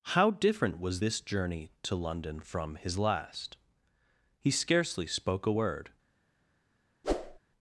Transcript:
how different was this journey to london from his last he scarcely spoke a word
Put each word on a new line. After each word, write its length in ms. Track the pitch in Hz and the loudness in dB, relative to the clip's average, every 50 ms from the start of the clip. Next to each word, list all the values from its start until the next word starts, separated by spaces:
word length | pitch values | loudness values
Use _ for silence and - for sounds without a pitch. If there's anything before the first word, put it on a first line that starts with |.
| _ | _
how 280 | - - 175 196 220 | 2 4 6 6 6
different 480 | 208 - 196 208 214 - - 101 78 85 | 4 4 2 2 4 4 0 0 0 0
was 240 | 90 92 92 90 | -2 -2 0 2
this 220 | 107 110 110 - | 0 0 0 -2
journey 500 | - - 101 101 90 90 85 80 78 - _ _ - | -6 -2 0 0 0 0 -2 -4 -8 -12 _ _ -4
to 120 | - 101 | -2 -2
london 440 | 90 85 82 82 85 80 80 78 78 | -2 0 -2 -2 -4 -4 -6 -8 -8
from 360 | 78 - - 90 80 78 76 | -10 -6 -4 -4 -4 -4 -8
his 240 | 80 - 92 87 98 | -8 -6 -4 -2 0
last 580 | 104 107 101 78 - - - - - - - _ _ _ _ _ _ _ _ _ _ _ _ _ _ _ _ _ | 2 2 0 0 -4 -8 -12 -12 -12 -12 -14 _ _ _ _ _ _ _ _ _ _ _ _ _ _ _ _ _
he 120 | _ 143 | _ 0
scarcely 560 | 135 - - - 165 175 170 - - - 85 | 0 0 2 4 4 4 4 0 -4 -4 -4
spoke 400 | 82 - - - 92 92 98 - | -4 -4 -2 0 0 0 2 0
a 60 | 110 | 0
word 420 | 104 107 113 95 73 71 - - _ _ _ _ _ _ _ _ _ _ _ _ _ _ _ _ _ _ _ _ _ _ - - - - - - - - _ _ _ _ | 0 2 0 0 -2 -4 -10 -14 _ _ _ _ _ _ _ _ _ _ _ _ _ _ _ _ _ _ _ _ _ _ 0 0 0 0 -2 -12 -16 -20 _ _ _ _